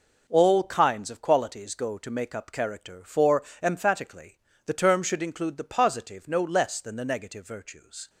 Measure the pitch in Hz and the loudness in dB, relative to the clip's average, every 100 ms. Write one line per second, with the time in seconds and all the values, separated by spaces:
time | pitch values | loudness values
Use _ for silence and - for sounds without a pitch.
0 | _ _ _ 165 180 190 185 - 151 110 | _ _ _ 6 6 6 2 4 4 2
1 | 101 113 - 147 113 110 101 - 120 104 | -10 -8 4 4 4 -12 -14 -6 -6 -6
2 | - 120 120 113 - - 113 104 - 92 | -8 -6 -6 -8 -10 -4 -4 -6 -16 -20
3 | - - 151 147 - - 175 180 202 190 | -6 2 4 4 -2 -4 -4 0 0 0
4 | 123 90 78 _ _ _ - 156 185 185 | -8 -14 -20 _ _ _ -10 0 2 2
5 | 175 170 165 - 165 143 151 - 247 120 | 0 -4 -4 -6 -8 -8 -6 0 0 0
6 | - 95 - 170 170 180 147 - 113 110 | -12 -18 -4 -2 0 0 0 -6 -10 -8
7 | 127 123 98 107 90 107 - 78 _ - | -6 -6 -8 -16 -14 -14 -14 -20 _ -20
8 | - _ | -20 _